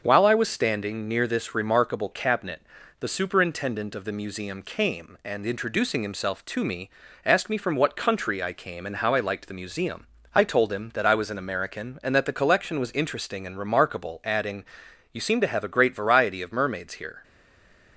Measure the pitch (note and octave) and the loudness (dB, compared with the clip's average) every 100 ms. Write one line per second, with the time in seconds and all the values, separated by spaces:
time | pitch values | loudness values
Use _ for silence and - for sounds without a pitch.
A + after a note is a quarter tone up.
0 | A#2+ C#3 G3+ A3 A3 - A#2 G#2 G#2 A2 | 8 8 8 6 2 2 2 2 -2 -4
1 | G#2+ A#2 A#2+ A#2 - A2+ A2 A#2 A#2+ A2+ | -2 0 2 0 0 -2 4 4 4 -2
2 | G2+ - B2+ A#2+ F#2 E2 _ - - _ | -4 -2 0 0 -2 -12 _ -20 -20 _
3 | A#2+ - F#3+ G3 F3 - C3+ G#2+ G#2 G#2 | -6 -4 0 2 2 0 -4 -2 -4 -6
4 | G2+ G#2 G#2 G2+ G2+ F#2+ - - G#3 F2+ | -6 -4 -6 -6 -8 -8 -10 -2 -2 -2
5 | E2 - - G2+ G#2 A#2+ A#2 D3+ A#3+ C3 | -12 -14 -10 -6 -4 -4 -2 -2 -2 -2
6 | G#2 G2+ G2+ F#2+ - B3+ E3+ F2 F#2+ - | -4 -4 -4 -4 -8 -4 -4 -6 -10 -18
7 | - - - F3+ - G#3+ F#3 C#3+ C#3+ - | -20 -6 2 2 2 -2 0 2 2 2
8 | - A3 - F#2+ F2+ F2 F#2+ F2 F#2+ G2+ | 0 0 -2 -4 -4 -6 -12 -10 -8 -2
9 | A2+ C3 G2+ G2 - F#2 F2+ D3+ F3 E2 | 2 2 0 -4 -6 -12 -8 -4 -4 -6
10 | - - _ - A3 B2+ G#2+ G2 A2+ A2+ | -14 -20 _ 2 4 4 2 0 -6 0
11 | G#2 A2 G#2 G2+ F#2 F#2 F#2+ G#2+ A#2 C3 | 4 4 2 -6 -6 -4 -4 -8 -10 -8
12 | C3+ C3+ C3+ - C#3 F#3+ - D3+ B2 C3+ | 0 2 0 0 2 2 0 -4 -2 -2
13 | C3+ A2+ - G2 F#2 F#2+ G2+ A#2 D3+ G2+ | -4 -6 -8 -10 -10 -8 0 2 2 0
14 | E2 E2 G#2+ G#2+ G#2 G2+ - - - - | -8 -8 -2 -2 -2 -8 -12 -20 -20 -20
15 | _ A#2 - A#3 F#3 A2+ G2 A#2 B2+ B2 | _ -8 -2 0 2 -2 0 2 2 2
16 | G#2+ B2 A2+ F#2 F2+ A2+ C#3 F#2 E2+ - | 4 6 4 -2 -6 -2 -2 -4 -10 -12
17 | D#2 D#2 _ _ _ _ _ _ _ | -14 -14 _ _ _ _ _ _ _